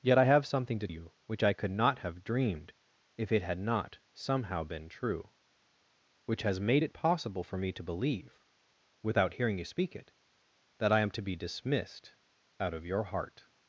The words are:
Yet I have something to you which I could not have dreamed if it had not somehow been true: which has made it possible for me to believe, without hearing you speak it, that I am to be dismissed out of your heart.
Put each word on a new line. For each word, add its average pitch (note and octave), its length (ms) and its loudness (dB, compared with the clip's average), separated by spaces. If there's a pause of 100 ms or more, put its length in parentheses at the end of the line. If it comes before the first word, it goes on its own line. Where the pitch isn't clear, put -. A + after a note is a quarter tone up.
Yet B2+ 160 6
I C3 60 8
have C#3 220 6
something B2 340 -2
to G2+ 80 -4
you E2 260 -12 (140)
which A2 160 -2
I G#2 120 6
could G2 160 -2
not A2+ 300 2
have F2 240 -8
dreamed A2+ 500 -2 (420)
if A2+ 160 -2
it G#2 100 4
had F2 160 -2
not G#2+ 400 -2 (140)
somehow G2 520 -2
been D#2 240 -8
true: F2+ 420 -6 (960)
which A2+ 160 -2
has F#2+ 180 0
made B2 240 4
it D#3 100 -4
possible A#2+ 520 -2
for - 120 -8
me F#2 160 -2
to F2+ 100 -10
believe, F#2 640 -4 (580)
without G2+ 320 2
hearing A2+ 240 0
you E2+ 60 -6
speak - 300 -4
it, - 180 -16 (680)
that G#2+ 140 2
I G#2+ 80 6
am G#2+ 120 2
to A2 100 -6
be G2 140 -4
dismissed - 760 -6 (440)
out F2+ 160 -2
of D#2+ 100 -8
your F#2+ 200 -2
heart. - 420 -8 (240)